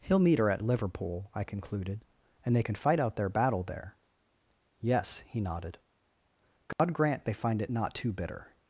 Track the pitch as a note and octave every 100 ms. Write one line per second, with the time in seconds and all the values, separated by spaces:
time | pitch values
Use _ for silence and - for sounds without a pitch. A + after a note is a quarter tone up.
0 | - F#3+ F3 C#3+ G#2+ F#2+ A2 B2 G2 -
1 | F#2 F2 G2 G#2 G2+ G2+ - G2+ F#2 G2+
2 | _ _ _ _ - A#2+ A2 G#2 C#3+ D#3+
3 | A#2+ - G2 G#2 B2+ G2 F2+ E2+ F#2+ _
4 | _ _ _ _ _ _ _ _ A2+ B2
5 | - - - A#2+ F#2+ E2+ E2 - _ _
6 | _ _ _ _ _ _ _ - F3 D#3
7 | D3+ C3 - G2+ A#2 A2 G#2+ A#2 G#2 -
8 | A#2+ G2 E2+ - - _